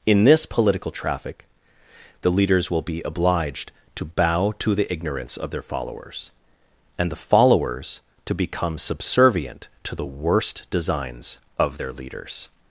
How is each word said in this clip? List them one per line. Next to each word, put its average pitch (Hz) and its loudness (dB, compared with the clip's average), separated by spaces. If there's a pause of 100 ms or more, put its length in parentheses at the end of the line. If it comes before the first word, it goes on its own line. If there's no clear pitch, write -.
In 101 4
this 151 6
political 98 0
traffic, - -6 (760)
the 92 4
leaders 92 4
will 82 0
be 82 -6
obliged 85 -2 (240)
to - -6
bow 87 0
to 107 0
the 98 0
ignorance 76 -4
of - -6
their 78 -6
followers, - -8 (680)
and 90 0
the 78 -6
followers 90 2 (240)
to - -2
become 85 -4
subservient 85 0 (140)
to - -4
the 87 -6
worst 78 -2
designs 71 -4 (180)
of 73 0
their 67 -8
leaders. 64 -12 (220)